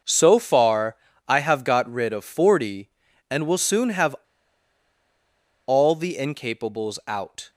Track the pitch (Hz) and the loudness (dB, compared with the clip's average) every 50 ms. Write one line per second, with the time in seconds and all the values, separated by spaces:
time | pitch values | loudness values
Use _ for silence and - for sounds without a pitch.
0 | _ - - - 160 165 208 240 - - 151 131 117 113 110 107 110 113 - _ | _ -2 0 4 6 6 6 6 4 2 2 4 4 4 2 0 -2 -4 -6 _
1 | _ _ _ _ _ - 131 143 143 160 156 135 120 135 123 123 120 117 120 123 | _ _ _ _ _ 0 0 0 2 0 0 0 2 0 0 0 0 -2 -4 -4
2 | 117 110 107 104 - - - - 170 202 208 160 120 104 98 98 98 _ _ _ | -4 -4 -4 -6 -10 -10 -2 2 4 4 4 2 0 -4 -8 -12 -14 _ _ _
3 | _ _ _ _ _ _ 131 147 156 151 180 180 - - 190 220 254 240 202 185 | _ _ _ _ _ _ -6 -4 -2 -2 -2 -2 0 -2 -2 -2 -2 -2 -2 -2
4 | 170 147 135 - _ _ _ _ _ _ _ _ _ _ _ _ _ _ _ _ | -2 -2 -2 -8 _ _ _ _ _ _ _ _ _ _ _ _ _ _ _ _
5 | _ _ _ _ _ _ _ _ _ _ _ _ _ - 131 135 143 156 165 160 | _ _ _ _ _ _ _ _ _ _ _ _ _ 0 2 4 4 2 2 0
6 | 165 180 160 - 135 147 147 - - 120 113 _ 117 110 104 110 110 107 104 - | -4 -8 -6 -6 -6 -6 -6 -6 -8 -8 -6 _ -8 -8 -6 -6 -8 -8 -8 -10
7 | _ - 107 101 95 - _ - - - _ | _ -8 -8 -8 -8 -10 _ -20 -20 -20 _